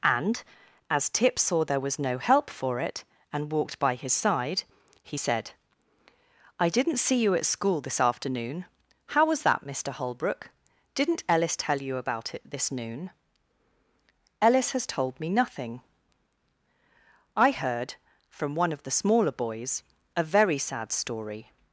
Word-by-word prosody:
And, 225 +4 +2 0.5
as - - +2
Tip - - +3
saw 165 -3 +4
there 140 -3 0
was 140 +1 -3
no 130 -3 -1
help 270 - +4
for 130 -2 -3
it, - - -4 0.3
and 150 +1 -4
walked 155 -1 -2
by 135 -3 +2
his 125 +1 -1
side, - - +1 0.4
he - - -8
said, - - -1 1.1
"I 175 -1 +3
didn't 250 - +1
see 260 +1 +4
you 210 -6 +3
at - - +1
school 190 -6 +1
this - - -3
afternoon: 130 +5 -1 0.4
how 300 +2 +5
was 315 -2 0
that?" - - +3
"Mister 140 0 -5
Holbrook, 125 -3 -5 0.4
didn't 330 +5 0
Ellis 165 -2 +3
tell 145 -2 -1
you 135 -1 -4
about 115 -2 -4
it - - -12
this 140 -1 -1
noon?" 125 +7 -7 1.3
"Ellis 245 +4 +6
has 260 -3 -2
told 130 -1 -3
me 160 - -5
nothing. 135 - -1 1.5
I 260 +5 +7
heard, 125 - -4 0.3
from 145 -1 -5
one 175 0 +2
of 145 -2 -7
the 135 - +2
smaller 220 +2 +4
boys, 115 +2 -4 0.3
a 170 - +2
very 170 -2 +4
sad 115 -4 -4
story. 110 -3 -4
145 Hz, 150 wpm, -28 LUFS, 130-210 Hz, 1.5 s, I